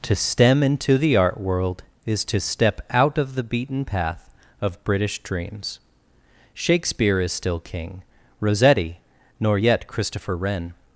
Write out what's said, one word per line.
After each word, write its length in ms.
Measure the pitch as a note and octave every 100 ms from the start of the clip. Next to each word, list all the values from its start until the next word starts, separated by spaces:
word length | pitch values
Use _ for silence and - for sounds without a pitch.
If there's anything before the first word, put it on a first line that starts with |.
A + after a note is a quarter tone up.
To 120 | -
stem 480 | G2+ - - A#2+ C#3
into 340 | C#3 C#3 - C3+
the 180 | D#3
Art 240 | A2 F2+ -
world 440 | F#2+ F#2 F#2 F2+ - _
is 200 | - G#2+
to 140 | - -
step 420 | - - A2 - -
out 280 | B2 D3 D3+
of 180 | C3+
the 80 | C3
beaten 420 | A#2 A#2+ C3+ C3+
path 440 | C#3 G2 D#2+ E2+ - _ _ _
of 240 | G#2 F2
British 360 | - G2 G#2 -
dreams. 600 | - F2+ E2+ G#2 - - _ _ _ _ _ _ _
Shakespeare 680 | - - E3+ - - G#2+ F#2+
is 100 | F2+
still 280 | - F#2 E2+
king, 420 | - F2 E2 F#2 - _ _ _
Rossetti, 600 | G#2+ G2+ C3 B2+ E2 E2+ _ _ _ _
nor 180 | A2 G2+
yet 300 | A2+ A2+ -
Christopher 500 | - G2+ - - F2
Wren. 380 | G2 G2 E2+ E2+ _